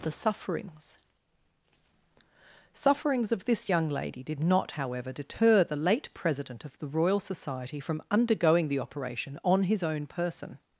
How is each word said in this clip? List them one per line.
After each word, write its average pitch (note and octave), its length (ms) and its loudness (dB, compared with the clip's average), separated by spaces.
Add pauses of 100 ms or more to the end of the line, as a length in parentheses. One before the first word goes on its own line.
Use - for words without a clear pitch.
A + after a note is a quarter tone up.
The D#3 100 -4
sufferings - 840 -6 (1800)
sufferings C4+ 580 2
of G#3 140 -2
this - 240 0
young E3 220 2
lady C#3 340 -4
did D3 160 -6
not F3+ 340 2
however B2 380 -4
deter G3+ 540 4
the D3+ 100 -2
late F3 380 0
President C3+ 520 -4
of - 140 -14
the D3+ 80 -6
Royal E3 320 2
Society C#3 640 -6
from D#3 280 -4
undergoing F3 600 4
the C#3 100 0
operation C3 640 -6
on F#3+ 220 4
his F#3+ 180 2
own D#3 240 -2
person. E3+ 520 -6 (220)